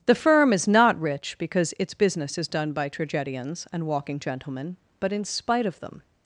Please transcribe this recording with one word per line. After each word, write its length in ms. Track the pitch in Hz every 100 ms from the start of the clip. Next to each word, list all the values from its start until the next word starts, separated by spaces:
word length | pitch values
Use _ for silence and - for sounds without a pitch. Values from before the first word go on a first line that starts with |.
| -
The 80 |
firm 360 | 233 320 311 285
is 160 | 196 -
not 320 | 208 233 -
rich 360 | 156 143 - -
because 360 | 170 185 165 -
its 160 | 190
business 440 | - 196 175 143 -
is 100 | 156
done 240 | 160 151
by 180 | 151 143
tragedians 760 | - 156 156 139 131 127 175 -
and 140 | 170
walking 340 | 160 143 143 143
gentlemen, 580 | 151 131 147 131 151 180 _ _
but 140 | 196
in 100 | 208
spite 420 | 202 - - 240
of 140 | 214 -
them. 220 | - 73 _ _